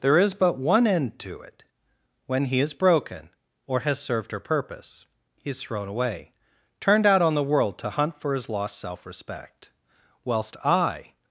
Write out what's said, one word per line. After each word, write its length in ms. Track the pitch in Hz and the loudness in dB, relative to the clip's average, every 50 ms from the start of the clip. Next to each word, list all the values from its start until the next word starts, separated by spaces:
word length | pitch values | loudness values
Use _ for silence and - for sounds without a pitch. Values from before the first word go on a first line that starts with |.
There 180 | - 139 147 165 | 4 4 4 4
is 140 | 196 208 190 | 4 2 2
but 240 | - 190 180 135 | 2 2 2 2
one 300 | 123 131 147 185 233 240 | 0 0 2 4 4 4
end 320 | 220 190 165 143 117 - - | 4 4 2 0 -2 -4 -8
to 220 | - 98 87 71 | -12 -12 -12 -12
it: 220 | - - _ _ _ _ _ _ _ _ _ _ _ _ _ _ _ | -14 -18 _ _ _ _ _ _ _ _ _ _ _ _ _ _ _
when 200 | - 131 135 143 | -4 -2 -2 0
he 140 | 131 131 127 | 0 2 0
is 140 | 139 156 - | 0 0 -2
broken, 560 | _ 185 185 170 151 - - 101 78 76 80 _ _ _ _ _ _ _ | _ 4 4 4 4 2 -4 -14 -14 -14 -18 _ _ _ _ _ _ _
or 140 | - 131 127 | -4 -4 -2
has 180 | - 151 139 - | 0 -2 -4 -4
served 320 | - - 123 113 104 - | -2 -2 -2 -2 -2 -4
her 80 | 113 101 | -8 -8
purpose, 680 | - - 160 147 - - - - - - - - - _ _ _ _ _ _ _ _ | -2 -2 -2 -2 -2 -6 -12 -14 -14 -20 -20 -20 -20 _ _ _ _ _ _ _ _
he 80 | 147 | -10
is 100 | 131 - | -10 -10
thrown 260 | - - 117 104 101 | -8 -8 -6 -6 -6
away, 440 | 98 101 117 123 123 98 82 71 _ _ _ _ _ _ _ _ _ _ _ | -6 -4 -2 -2 -2 -4 -6 -12 _ _ _ _ _ _ _ _ _ _ _
turned 260 | - 196 208 214 208 | 2 4 4 6 6
out 160 | 208 196 190 | 4 4 6
on 140 | 175 160 151 | 4 2 2
the 140 | 147 143 139 | 0 0 2
world 280 | 147 143 120 104 95 | 2 2 2 0 -2
to 140 | - - 117 | -6 -8 -6
hunt 280 | - - 147 165 - _ | -2 -2 -2 -2 -4 _
for 140 | - 147 139 | -6 -4 -4
his 160 | 131 117 - | -4 -4 -4
lost 300 | 110 101 101 104 - - | -4 -4 -4 -6 -8 -10
self 260 | - 90 90 - _ | -10 -10 -10 -10 _
respect. 640 | 90 90 - - - 95 78 - - _ _ - _ _ _ _ _ _ _ _ _ _ _ _ | -16 -16 -14 -12 -12 -12 -12 -14 -18 _ _ -20 _ _ _ _ _ _ _ _ _ _ _ _
Whilst 340 | 123 117 110 107 - - - - | -2 -2 -2 -2 -4 -12 -4 0
I 480 | 143 165 185 175 123 87 76 - - _ _ _ _ | 2 2 2 2 -2 -4 -6 -14 -18 _ _ _ _